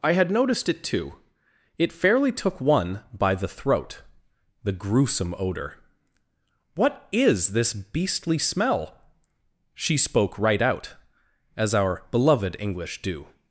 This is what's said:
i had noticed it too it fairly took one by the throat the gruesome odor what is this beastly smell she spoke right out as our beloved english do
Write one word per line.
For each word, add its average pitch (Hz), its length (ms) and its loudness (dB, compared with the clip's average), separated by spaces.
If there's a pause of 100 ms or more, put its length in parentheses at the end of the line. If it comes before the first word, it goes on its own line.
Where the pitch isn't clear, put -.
i 156 100 2
had 180 180 2
noticed 247 360 0
it - 160 -4
too 80 300 -4 (640)
it 170 160 0
fairly 247 380 2
took - 280 -4
one 110 440 0 (100)
by 98 220 2
the 92 120 -4
throat - 540 -2 (640)
the 101 80 -2
gruesome 98 680 0
odor 82 400 -4 (960)
what 269 380 0
is 190 400 2
this 113 240 0
beastly 104 640 -4
smell 185 560 -2 (800)
she - 220 0
spoke - 420 0
right 107 240 2
out 117 320 -2 (600)
as 110 200 0
our 95 340 0
beloved 120 500 2
english 90 440 -8
do 82 240 -6 (240)